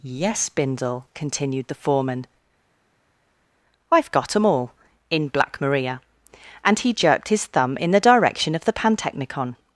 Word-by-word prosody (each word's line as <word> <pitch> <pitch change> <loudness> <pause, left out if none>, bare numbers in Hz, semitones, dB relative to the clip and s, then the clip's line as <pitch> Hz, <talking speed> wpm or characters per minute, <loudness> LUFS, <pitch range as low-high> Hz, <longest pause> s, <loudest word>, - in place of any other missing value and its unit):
"Yes, 170 - -2
Bindle," 130 -3 -4
continued 140 -4 -5
the 150 - -8
foreman, 130 -2 -2 1.7
"I've 330 -3 +5
got - - 0
'em 210 +1 +3
all 125 - +1 0.4
in 155 -2 0
Black 140 +1 -1
Maria," 130 -2 -1 0.6
and 205 +2 +5
he 245 +1 +1
jerked 220 - +2
his 215 -1 +1
thumb 130 +1 0
in 170 0 -2
the 200 +1 +5
direction 235 -9 +5
of 165 - -5
the 225 - +2
pantechnicon. 135 - -3
145 Hz, 140 wpm, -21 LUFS, 130-205 Hz, 1.7 s, I've